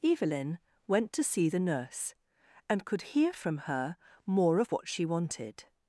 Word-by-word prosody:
Evelyn 160 - +1 0.3
went 210 +2 +2
to 310 - +2
see 180 - +3
the 180 - 0
nurse, 150 -9 -2 0.6
and 205 -3 +1
could 205 -4 -2
hear 310 +4 +3
from 165 - -3
her 140 +3 -3 0.3
more 190 -3 +5
of 235 - +1
what - - -2
she 175 -4 -1
wanted. 160 -10 -4
175 Hz, 165 wpm, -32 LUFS, 155-210 Hz, 0.6 s, more